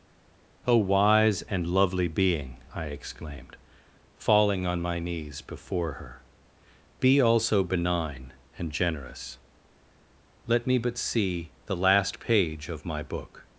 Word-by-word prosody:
"O 120 -1 +4
wise 105 0 +4
and 90 -4 -3
lovely 90 0 +2
being!" 75 -7 -1
I 80 -2 -5
exclaimed, 75 0 -10 0.6
falling 100 -3 +3
on 90 -1 -1
my 85 0 -2
knees 80 -4 -6
before 80 -1 -5
her, - - -14 0.7
"be 130 +2 +6
also 115 -5 +4
benign 85 -8 -2 0.2
and 85 -2 -4
generous. 75 -5 -4 1.1
Let 120 0 +1
me 130 0 +3
but 120 0 -2
see 90 - -1
the 95 -4 -4
last 95 +4 +3
page 80 -9 +1
of 80 -3 -7
my 75 -3 -4
book. - - -9
90 Hz, 125 wpm, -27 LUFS, 80-105 Hz, 1.1 s, be